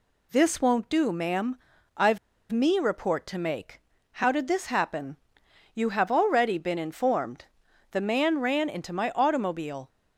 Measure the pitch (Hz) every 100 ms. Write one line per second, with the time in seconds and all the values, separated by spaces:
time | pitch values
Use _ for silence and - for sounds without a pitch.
0 | _ _ _ 254 320 - 254 240 - 320
1 | 269 170 170 185 233 254 _ _ _ -
2 | 202 220 _ _ _ 226 285 392 247 -
3 | 196 160 - 185 170 131 - - _ _
4 | _ - 247 285 262 370 - 233 170 156
5 | 139 147 _ _ _ _ _ - 226 202
6 | 190 254 427 254 233 175 180 170 160 -
7 | 254 208 120 123 - _ _ _ _ 196
8 | 202 240 311 311 247 285 311 175 160 175
9 | 226 - 277 294 190 170 151 139 131 _
10 | _